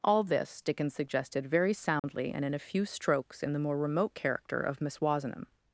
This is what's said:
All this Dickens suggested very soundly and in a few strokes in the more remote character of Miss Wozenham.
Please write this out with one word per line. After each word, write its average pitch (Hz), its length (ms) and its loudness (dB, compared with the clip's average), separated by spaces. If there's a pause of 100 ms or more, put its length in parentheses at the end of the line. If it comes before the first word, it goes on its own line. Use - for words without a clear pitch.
All 214 200 4
this 156 400 0
Dickens 147 320 0
suggested 139 500 -2
very 175 280 2
soundly 151 600 -2
and 143 140 -2
in 139 80 0
a 147 120 -6
few 196 200 0
strokes - 580 -2
in 147 80 0
the 147 80 0
more 147 180 0
remote 151 360 0
character - 480 -2
of - 180 -2
Miss 147 200 -4
Wozenham. 147 480 0 (260)